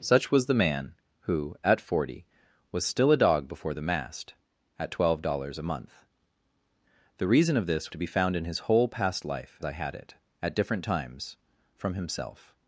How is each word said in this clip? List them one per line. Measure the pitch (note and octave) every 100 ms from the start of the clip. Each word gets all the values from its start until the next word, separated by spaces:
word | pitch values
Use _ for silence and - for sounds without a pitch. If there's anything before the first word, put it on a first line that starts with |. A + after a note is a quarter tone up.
Such | - B2+ -
was | C#3 C3
the |
man, | B2 F2 C#2 C2+ - _ _
who, | - E2 D2 -
at | F#2 A2
forty, | - E2 C2 B1 - _ _ _ _
was | F2+ -
still | - C3+
a | D3+
dog | G2+ D#2 C#2
before | E2+ D#2+
the | D2+
mast, | D#2 E2+ B1 - - _ _ _ _ -
at | D#2+
twelve | - E2+ D#2+
dollars | D#2+ C#2+ C#2 D#2+
a |
month. | D#2+ C#2+ G#1+ - _ _ _ _ _ _ _ _ _ _ _ _
The | F#2
reason | B2+ E3+
of | C#3 E2+
this | D#2+ -
to | D#2+
be | E2+
found | F#2+ F#2 F2
in |
his | E2+ E2
whole | - A2+ B2
past | - F#2+ -
life, | D2+ C2+ C2 _
I | D2+
had | D2+ C#2+
it, | - - - _ _
at | F2
different | D#2+ G2+ G#2
times, | F#2+ E2+ B1+ C2 - - _ _ _ _
from | G2
himself. | F#2 E2+ - A1+ - - _